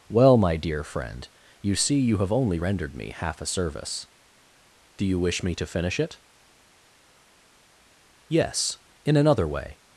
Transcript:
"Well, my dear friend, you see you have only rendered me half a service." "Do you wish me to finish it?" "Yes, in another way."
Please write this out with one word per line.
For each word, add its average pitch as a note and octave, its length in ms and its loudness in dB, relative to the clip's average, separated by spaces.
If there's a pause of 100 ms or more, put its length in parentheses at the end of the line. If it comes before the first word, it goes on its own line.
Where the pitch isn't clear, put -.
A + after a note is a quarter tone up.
"Well, B2+ 280 8
my F2 200 4
dear D#2 260 -4
friend, B1 440 -10 (340)
you G2+ 140 0
see C#3+ 240 0
you A#2 180 2
have F#2+ 140 0
only A2 280 2
rendered E2 380 -2
me A1 160 -10
half - 300 -6
a D#2 60 -8
service." - 600 -6 (920)
"Do G#2 80 -2
you F#2 140 0
wish F2 240 0
me F2+ 120 -2
to D#2+ 120 -6
finish F2+ 320 -4
it?" D#3 200 -4 (2000)
"Yes, - 500 -2 (260)
in D3 120 4
another C#3+ 300 4
way." C#2+ 320 -8 (180)